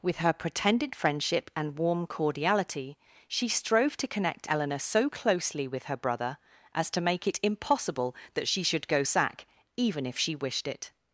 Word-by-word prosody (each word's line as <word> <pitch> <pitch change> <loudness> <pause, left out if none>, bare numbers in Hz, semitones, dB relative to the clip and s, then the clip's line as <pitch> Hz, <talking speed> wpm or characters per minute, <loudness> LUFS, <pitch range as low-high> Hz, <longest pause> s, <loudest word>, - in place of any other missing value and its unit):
With 180 -2 -1
her 165 0 +4
pretended 205 - +1
friendship 155 +2 +1
and 150 -2 -4
warm 170 +1 +1
cordiality, 155 -2 0 0.3
she 240 0 0
strove 235 +4 +3
to 270 - -2
connect 200 -9 -3
Eleanor 145 -2 0
so 220 - +3
closely 175 - 0
with 130 0 -7
her 140 -2 -4
brother 120 +2 -2 0.4
as 165 +1 0
to 180 - 0
make 175 +3 0
it 195 - +1
impossible 210 - 0 0.2
that - - -2
she 190 - +2
should 160 -3 +1
go 145 -3 +3
sack 140 - +2 0.3
even 210 - 0
if 125 0 -6
she 160 - +2
wished 135 -3 -3
it. - - -7
165 Hz, 170 wpm, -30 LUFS, 145-200 Hz, 0.4 s, her